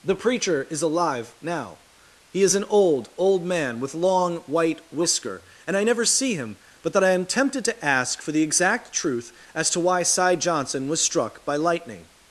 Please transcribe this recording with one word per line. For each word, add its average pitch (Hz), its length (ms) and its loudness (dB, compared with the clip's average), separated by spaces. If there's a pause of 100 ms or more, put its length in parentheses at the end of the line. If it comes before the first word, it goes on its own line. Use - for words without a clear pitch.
The 185 120 0
preacher 185 540 0
is 151 120 -6
alive 151 600 -2
now. 139 380 -8 (520)
He 180 100 0
is 190 140 6
an 202 140 0
old, 175 480 4
old 185 280 2
man 151 340 -2
with 131 140 -6
long, 175 440 2 (100)
white 160 340 0 (100)
whisker, 123 520 -2 (240)
and 175 80 -2
I 202 80 2
never 233 220 0
see 262 300 0
him 113 220 -8 (240)
but 165 120 -6
that 196 100 4
I 185 80 6
am 185 140 2
tempted 262 400 -2
to 220 200 -4
ask 131 360 0
for - 100 -8
the 151 100 2
exact 175 520 0
truth 123 380 -4 (220)
as 160 180 -2
to 180 80 -2
why 180 240 2
Si 180 340 2
Johnson 143 500 -2
was 156 140 -2
struck - 440 -2
by 143 120 -2
lightning. 151 500 -2 (240)